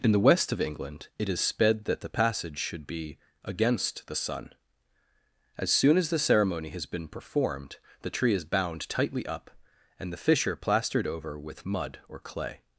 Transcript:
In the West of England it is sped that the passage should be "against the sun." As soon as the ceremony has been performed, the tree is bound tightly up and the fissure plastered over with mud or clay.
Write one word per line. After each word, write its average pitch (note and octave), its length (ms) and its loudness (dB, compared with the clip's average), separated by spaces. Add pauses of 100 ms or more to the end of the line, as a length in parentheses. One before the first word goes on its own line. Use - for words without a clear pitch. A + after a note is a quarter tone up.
In A2 100 6
the G#2 60 6
West C3+ 320 6
of - 80 -2
England D2 500 -4 (100)
it G2+ 100 0
is F2 100 -2
sped A2 460 2
that E2 160 -2
the F2 80 -8
passage F2 480 -2
should D#2 300 -6
be D#2+ 320 -6 (260)
"against A2 640 0
the D#2 100 -8
sun." - 380 -6 (1040)
As - 120 -2
soon D3+ 280 6
as E3+ 100 0
the E3 100 -2
ceremony F#2+ 520 2
has F2 160 -8
been E2+ 200 -6
performed, D#2 680 -4 (240)
the F#2 100 -6
tree A#2+ 220 2
is F2+ 140 0
bound F2 420 -2
tightly C#3 380 -2
up - 240 -8 (480)
and F2+ 120 -6
the F2 60 -6
fissure B2 400 2
plastered A2 500 0
over D2+ 320 -4
with D2+ 280 -10
mud F2 420 -4
or D#2 100 -12
clay. - 440 -8 (160)